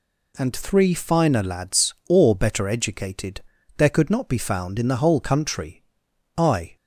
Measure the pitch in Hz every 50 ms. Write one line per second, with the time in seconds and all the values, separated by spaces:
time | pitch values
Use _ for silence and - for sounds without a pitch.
0 | _ _ _ _ _ _ _ - 135 127 - - - - 196 196 190 185 175 -
1 | - - 165 165 165 156 139 110 98 92 90 87 92 95 - - - - - _
2 | _ _ 175 190 170 117 104 92 - 107 - - 101 98 110 120 - - 101 -
3 | 104 95 95 - - 95 98 - - - _ _ _ _ _ - 151 143 - -
4 | 156 - 202 247 - _ 135 110 - - 104 92 90 92 98 113 120 123 135 113
5 | 143 165 165 123 - - 135 147 156 - - - 82 76 - _ _ _ _ _
6 | _ _ _ _ _ _ _ - 170 160 117 90 82 78 - _ _